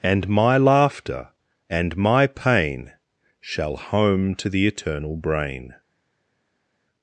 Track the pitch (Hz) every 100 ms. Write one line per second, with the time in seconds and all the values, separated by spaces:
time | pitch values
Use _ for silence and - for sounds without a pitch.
0 | 95 98 92 104 117 131 131 139 143 -
1 | - 64 64 _ _ _ _ 85 87 85
2 | 101 127 139 - 127 117 76 64 62 _
3 | _ _ _ _ - - 76 69 - 104
4 | 107 95 95 92 101 95 101 - - 76
5 | 76 80 80 78 71 65 62 - _ _
6 | _ _ _ _ _ _ _ _ _ _